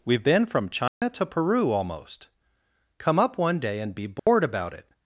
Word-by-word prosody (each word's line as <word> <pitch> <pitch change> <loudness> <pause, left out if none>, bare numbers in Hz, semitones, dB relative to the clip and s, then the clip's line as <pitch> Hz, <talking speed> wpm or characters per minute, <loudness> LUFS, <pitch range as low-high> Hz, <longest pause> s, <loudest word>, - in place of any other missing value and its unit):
We've 120 -2 +1
been 195 +11 +5
from 100 - -2
China 130 - -2
to 190 -6 -3
Peru 185 - +1
almost. 90 -7 -5 0.7
Come 160 0 +2
up 250 0 +2
one 170 -1 +1
day 105 -6 -4
and 105 -2 -7
be 105 +2 -8
bored 220 - +3
about 95 -6 -3
it. - - -19
125 Hz, 190 wpm, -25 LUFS, -, 0.7 s, been